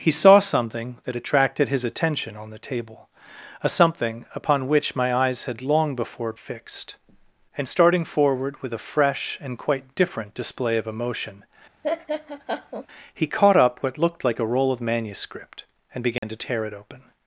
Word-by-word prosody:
He - - +3
saw 195 +7 +10
something 120 - -1
that 125 - -6
attracted 135 +3 +2
his 135 -3 0
attention 140 -3 -2
on 105 0 -13
the 110 - -14
table, 115 -1 -9 0.5
a - - +2
something 120 -9 +3
upon 140 -3 0
which 150 0 +2
my 125 -1 0
eyes 130 -1 +2
had 125 -2 -7
long 150 +1 +1
before 115 -1 -5
fixed, - - -8 0.6
and 140 - -2
starting 175 +4 +5
forward 140 -2 0
with 130 -3 -7
a 115 - -4
fresh 140 +2 0
and 125 -4 -8
quite 135 -1 -3
different 115 - -1
display 120 -1 -1
of 115 - -2
emotion, 110 -3 -6 1.7
he - - -2
caught 200 -2 +5
up 125 +1 +4
what 130 +1 -3
looked 170 +1 0
like 120 -3 0
a 115 - 0
roll 130 +3 +1
of 130 - -3
manuscript 115 -3 -4 0.3
and 125 0 -8
began 120 -2 -2
to 110 - -9
tear 115 -1 -3
it 110 -1 -7
open. 105 +5 -17
125 Hz, 165 wpm, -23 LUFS, 115-145 Hz, 1.7 s, saw